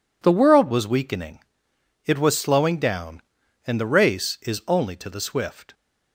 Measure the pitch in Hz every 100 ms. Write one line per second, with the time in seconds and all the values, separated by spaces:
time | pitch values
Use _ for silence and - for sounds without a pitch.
0 | _ _ 180 180 285 294 175 120 104 127
1 | 131 98 80 - _ _ _ _ _ _
2 | - 143 151 - - 139 160 165 135 92
3 | 85 80 _ _ _ _ - 113 113 160
4 | 208 92 - - - 107 - 180 110 87
5 | 101 101 - 139 90 - - _ _ _
6 | _